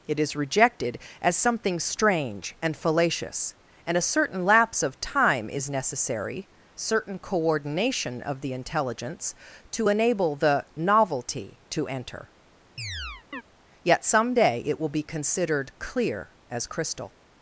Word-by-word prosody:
It 150 0 -2
is 150 -1 0
rejected 150 - +3 0.2
as 175 -1 +4
something 210 -6 +2
strange 145 - 0
and 160 -1 -1
fallacious; 165 +1 0 0.3
and 170 +1 +1
a - - +2
certain 190 - +1
lapse 225 +3 +6
of 135 - -3
time 170 - +2
is 140 0 -4
necessary, 140 +7 -3 0.3
certain 200 -4 -2
coordination 160 - -1
of 140 -2 -7
the 140 -3 -5
intelligence, 130 -1 -4 0.4
to 225 -3 +1
enable 205 -6 +2
the 145 -1 +2
"novelty" 175 - +1
to - - -2
enter. 130 -2 -10 1.5
Yet - - +4
some 225 +3 +5
day 170 - +4
it 150 - -2
will 155 0 -2
be 155 0 -3
considered 150 -2 -1
clear 250 -2 -4
as - - -4
crystal. - - -6
160 Hz, 125 wpm, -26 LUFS, 140-210 Hz, 1.5 s, lapse